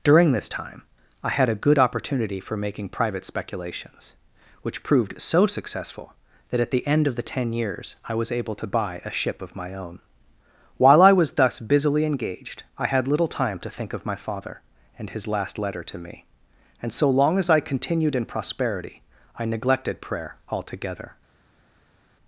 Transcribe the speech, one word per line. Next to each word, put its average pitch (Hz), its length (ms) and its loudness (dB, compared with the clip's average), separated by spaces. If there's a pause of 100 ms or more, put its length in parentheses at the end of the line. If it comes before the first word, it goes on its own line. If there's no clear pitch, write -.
During 160 280 8
this 113 180 0
time, - 360 -10 (380)
I 127 60 -4
had 127 220 2
a 107 140 -4
good 143 140 6
opportunity 117 600 0
for - 160 -6
making 104 320 -4
private 101 380 -2
speculations, - 880 -8 (480)
which - 200 -6
proved 120 380 2
so 185 260 2
successful, - 680 -6 (340)
that 120 120 0
at 120 100 0
the 127 160 0
end 151 200 2
of 127 100 -2
the 120 60 -4
ten 120 300 -4
years 113 440 -4 (120)
I 113 60 -4
was 113 180 -2
able 117 240 -4
to - 100 -6
buy 95 380 -2
a 107 60 -6
ship - 320 -4
of 92 120 -12
my 92 200 -8
own. 92 260 -10 (760)
"While 139 240 10
I 196 100 10
was 180 220 4
thus 127 260 4
busily 143 460 2
engaged, 127 580 -6 (140)
I 131 80 -2
had 131 220 0
little 151 200 2
time 107 320 -2
to 104 100 -8
think - 220 -8
of 98 140 -8
my 104 100 -2
father, - 460 -8 (360)
and 107 120 -8
his 107 180 -8
last 104 300 -4
letter 98 260 -4
to - 140 -10
me; 85 280 -14 (560)
and 120 120 -6
so 143 160 2
long 139 280 4
as 180 120 0
I 156 100 6
continued 151 560 -2
in 120 80 -2
prosperity, 107 800 -4 (340)
I 117 80 -4
neglected 113 560 0
prayer 82 380 -8 (100)
altogether. 98 680 -8 (1120)